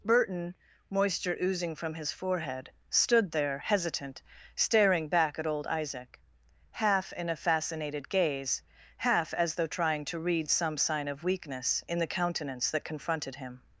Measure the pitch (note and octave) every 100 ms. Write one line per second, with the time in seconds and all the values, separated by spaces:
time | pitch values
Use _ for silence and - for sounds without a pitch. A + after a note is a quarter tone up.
0 | G3+ A#3+ - F3+ F3 - _ _ _ G3
1 | G3 F#3 F#3 E3 F3+ F3+ E3+ D#3 D#3+ D#3+
2 | D3+ - F#3 F3+ D#3 C3 - - _ -
3 | - A#3 F#3 D#3 C#3+ C#3 - G3 E3+ -
4 | C#3 - - - - - - A3 G3+ F3
5 | D3+ E3+ D#3 D3+ D#3 D3+ D3 D#3+ D3+ B2+
6 | B2+ - - _ _ _ - - G#3+ G3
7 | - - E3+ D#3 F3+ D#3+ - D#3+ D3+ C#3+
8 | C#3 F#3+ E3 C3+ C3+ - - - - -
9 | B3 F#3+ D#3+ - E3+ - D#3+ - D#3+ D3+
10 | D3 E3 E3+ E3 D#3 - E3 D3+ - D3+
11 | C#3+ C#3+ E3+ F#3 D3+ C3 A#2+ - - E3+
12 | E3 - F3 E3 C#3+ B2 - D3+ - D#3
13 | - D#3+ D3 C3+ B2+ B2 - _